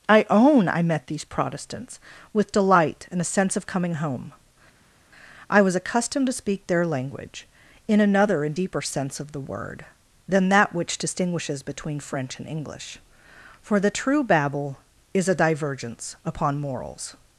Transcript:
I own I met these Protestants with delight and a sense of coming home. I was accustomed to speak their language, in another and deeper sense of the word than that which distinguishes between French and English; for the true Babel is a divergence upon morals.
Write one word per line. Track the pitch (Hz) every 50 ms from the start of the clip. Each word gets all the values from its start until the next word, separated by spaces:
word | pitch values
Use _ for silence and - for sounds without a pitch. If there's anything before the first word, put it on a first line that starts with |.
| _ -
I | 208 214 214 -
own | 214 208 240 294 311 254 185
I | 151 - 170
met | 170 170 160 - -
these | - 160 151 -
Protestants | _ - - 139 - - 139 - _ - 170 247 - - - _ - - - - - -
with | 214 202 -
delight | - 208 196 190 190 175 160 135 - _ - -
and | 185 180
a | 165 -
sense | - 208 190 190 -
of | 196 -
coming | - - 185 175 175 170
home. | 143 170 147 127 - - 139 - _ _ _ _ _ _ - _ _ _ _ _ _ _ _ - - - - - - - _
I | 196 202
was | 202 190 175
accustomed | 180 - - - 240 240 - - 294 269
to | 254 254
speak | - _ 208 196 190 _
their | - 180 170 175
language, | 170 156 131 127 139 - - - - - - - _ _ _ - _ - _ _
in | - 214 208
another | 214 202 202 196 208 208 190 147 147
and | 151 151
deeper | 180 185 185 - 147
sense | - - - 147 135 139 - -
of | 143 147
the | 147 143
word | 131 - 98 107 117 - - - - - _ _ _ _ _ _ _ -
than | 180 185 185 185
that | 196 202 208 - -
which | 170 165 - - -
distinguishes | - 160 - - 185 180 175 160 - - 143 139 -
between | - 147 - - 160 147 147
French | - - - 139 131 131 - -
and | 127
English; | - 147 160 139 - - 143 - - - - - _ _ _ _ - - - - - - _
for | _ - 220 202
the | 185 208
true | - - - 262 277 302 277
Babel | 208 175 156 143 143 139 143 143 143 135 - _ _ _ _ _ _ _
is | 196 170
a | 185 185
divergence | 151 170 160 160 143 156 143 139 131 - 117 113 - - - - _ _
upon | 180 - - 170 147 139
morals. | 147 143 139 127 117 - 71 - - - - - _ _ _ _